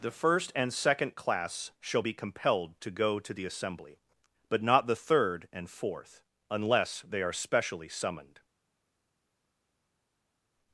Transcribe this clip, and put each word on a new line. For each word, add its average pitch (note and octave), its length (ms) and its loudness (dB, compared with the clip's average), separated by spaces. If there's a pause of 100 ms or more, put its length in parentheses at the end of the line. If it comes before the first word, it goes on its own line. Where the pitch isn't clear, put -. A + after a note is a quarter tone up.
The A#2 100 -4
first E3+ 440 2
and B2+ 180 0
second C#3+ 400 2
class - 560 -2 (100)
shall - 220 0
be A2 140 -2
compelled F#2+ 680 -2
to G#2 120 -10
go G#2 280 0
to G2+ 140 -10
the F#2+ 100 -8
assembly, E2 560 -8 (480)
but A2 160 0
not A#2+ 240 6
the A#2 80 2
third G2+ 560 0
and - 180 -10
fourth, - 540 -8 (260)
unless G#2+ 540 0
they F#2+ 180 -4
are F2 120 -2
specially F2+ 560 -2
summoned. E2 500 -8 (2250)